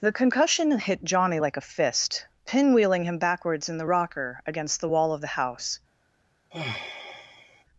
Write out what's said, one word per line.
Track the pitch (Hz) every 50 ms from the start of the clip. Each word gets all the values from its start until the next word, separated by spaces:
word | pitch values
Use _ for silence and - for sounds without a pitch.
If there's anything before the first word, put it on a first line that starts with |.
| 202
The | 214
concussion | 208 - 254 254 - 254 302 349 - - 330 302 285 214
hit | - 196 185 - -
Johnny | 156 185 185 185 180 170
like | 156 151 143 -
a | 113 -
fist, | - - - 160 123 - - - - - - - _ _ _ _
pinwheeling | - - 262 285 277 254 233 208 190 185 180 175
him | 175 175 165
backwards | 175 175 180 - - 175 160 151 143
in | 170 165 160
the | 160
rocker | 160 180 175 175 165 - 151 131 123 123 - _
against | - 156 165 151 151 - -
the | -
wall | 160 160 160 160 160
of | 156 147
the | 147 143 - -
house. | 131 127 117 - - - - - _ _ _ _ _ _ _ _ _ _ _ _ _ _ - 165 151 127 107 - - - - - - - - - - - - - - _ _ _ _ _ _